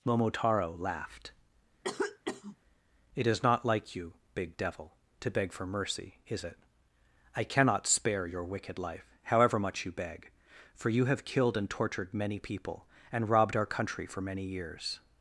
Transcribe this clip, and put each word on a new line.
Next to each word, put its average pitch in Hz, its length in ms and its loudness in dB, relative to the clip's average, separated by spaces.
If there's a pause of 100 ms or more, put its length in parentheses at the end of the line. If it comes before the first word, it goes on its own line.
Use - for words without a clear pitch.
Momotaro 110 720 4
laughed. 85 560 -6 (1800)
"It 123 100 0
is 110 160 2
not 120 240 4
like 110 300 0
you, 85 200 -8 (200)
big 87 220 -4
devil, 85 400 -6 (240)
to 120 100 -2
beg 98 220 -2
for 95 120 -8
mercy, 95 640 -6
is 104 160 -6
it? 85 140 -12 (800)
I 113 80 -2
cannot 127 420 4
spare 98 400 2
your 87 160 -4
wicked 95 340 -8
life, 87 460 -8
however 117 360 6
much 95 260 -2
you 90 60 -6
beg, 85 400 -8 (420)
for - 160 -2
you 120 160 4
have 131 180 0
killed 120 320 2
and 101 140 -2
tortured 104 420 -2
many 104 280 -2
people - 480 -8 (240)
and 113 180 -2
robbed 110 260 4
our 107 100 2
country - 420 -4
for - 140 -8
many 95 220 -6
years." 92 580 -8 (180)